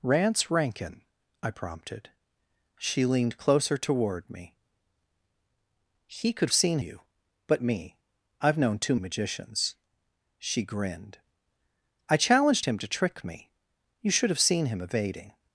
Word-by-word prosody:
"Rance 170 Hz, -, +3 dB
Rankin" 155 Hz, -10 st, -2 dB, 0.4 s
I -, -, -3 dB
prompted. 80 Hz, -3 st, -12 dB, 0.7 s
She 130 Hz, -, 0 dB
leaned 125 Hz, -2 st, 0 dB
closer 145 Hz, 0 st, +2 dB
toward 115 Hz, -, -2 dB
me. 90 Hz, -7 st, -17 dB, 1.5 s
"He 230 Hz, +1 st, -3 dB
could -, -, -1 dB
seen 170 Hz, -4 st, +5 dB
you. 130 Hz, -, -8 dB, 0.5 s
But 155 Hz, -5 st, +2 dB
me 115 Hz, -9 st, -4 dB, 0.4 s
I've 150 Hz, +2 st, +3 dB
known 115 Hz, -8 st, +1 dB
too 135 Hz, -, +1 dB
magicians." 95 Hz, -3 st, -3 dB, 0.6 s
She -, -, -2 dB
grinned. 95 Hz, -5 st, -8 dB, 0.9 s
"I 155 Hz, -, +5 dB
challenged 255 Hz, -, +5 dB
him 120 Hz, -7 st, -2 dB
to 105 Hz, -, -7 dB
trick 180 Hz, -, -2 dB
me. -, -, -13 dB, 0.5 s
You 210 Hz, -, 0 dB
should 185 Hz, -, +4 dB
have 170 Hz, -, -1 dB
seen 170 Hz, -4 st, +5 dB
him 105 Hz, -8 st, -5 dB
evading!" 100 Hz, +1 st, -5 dB
130 Hz, 125 wpm, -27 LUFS, 105-160 Hz, 1.5 s, seen